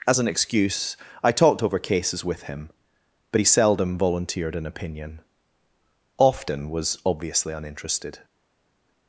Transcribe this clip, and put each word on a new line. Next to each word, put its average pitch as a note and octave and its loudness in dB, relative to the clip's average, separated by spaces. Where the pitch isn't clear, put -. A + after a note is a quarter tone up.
As C3 4
an A#2+ 0
excuse - -2
I A#2 6
talked B2+ 4
over F#2+ 0
cases F#2 -2
with E2+ -4
him, D2+ -10
but A2 4
he G#2 2
seldom G2 4
volunteered F2 -2
an D#2+ -4
opinion, D#2 -10
often D2+ 2
was D#2+ -2
obviously D#2+ -2
uninterested. D2+ -8